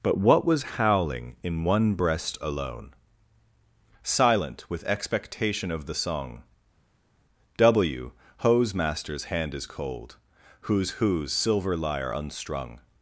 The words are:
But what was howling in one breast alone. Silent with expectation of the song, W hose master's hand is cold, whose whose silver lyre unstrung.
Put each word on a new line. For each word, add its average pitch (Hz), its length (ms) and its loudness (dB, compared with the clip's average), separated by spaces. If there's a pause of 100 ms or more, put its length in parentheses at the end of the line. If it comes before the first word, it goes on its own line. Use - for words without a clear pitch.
But 95 140 2
what 117 280 6
was 160 320 0
howling 78 640 2
in 82 200 -2
one 104 300 4
breast 82 480 0
alone. 67 540 -6 (1080)
Silent 113 640 2
with 85 180 -6
expectation 104 840 -4
of 78 160 -4
the 85 80 -8
song, 67 480 -6 (1160)
W 90 540 4 (260)
hose 120 360 4
master's 78 520 -4
hand 80 280 -2
is 69 140 -8
cold, 62 500 -8 (440)
whose 98 300 0
whose 87 400 0
silver 95 460 0
lyre 73 340 -2
unstrung. 67 680 -6 (220)